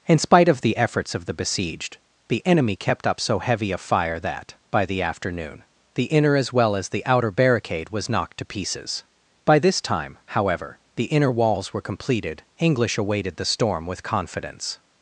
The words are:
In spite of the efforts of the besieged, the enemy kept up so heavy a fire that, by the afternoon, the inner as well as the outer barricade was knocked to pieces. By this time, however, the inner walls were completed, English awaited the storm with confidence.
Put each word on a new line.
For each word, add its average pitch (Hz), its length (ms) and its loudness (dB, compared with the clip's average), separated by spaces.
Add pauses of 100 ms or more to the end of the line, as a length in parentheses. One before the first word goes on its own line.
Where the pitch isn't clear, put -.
In 165 100 6
spite 175 300 6
of 147 140 2
the 110 160 2
efforts 113 360 -2
of 87 120 -6
the - 80 -6
besieged, - 640 -6 (300)
the 113 180 0
enemy 147 300 2
kept - 300 -2
up 98 140 0
so 107 200 0
heavy 110 320 -2
a 87 60 -2
fire 85 420 -2
that, 82 360 -8 (160)
by 104 140 2
the 92 160 -4
afternoon, 85 640 -6 (300)
the 127 120 -2
inner 147 300 4
as 135 160 0
well 117 240 4
as 95 140 -4
the - 160 -4
outer 123 240 2
barricade 104 600 0
was 104 200 -6
knocked 95 280 -2
to - 80 -8
pieces. - 580 -8 (400)
By 151 160 6
this 185 220 2
time, 76 360 -4 (100)
however, 87 500 -2 (180)
the 120 100 -2
inner 147 260 2
walls 110 420 0
were 104 80 -4
completed, 98 640 -4 (160)
English 127 380 2
awaited 101 400 -2
the 98 80 -4
storm 90 400 -2
with 90 180 -8
confidence. - 760 -6 (220)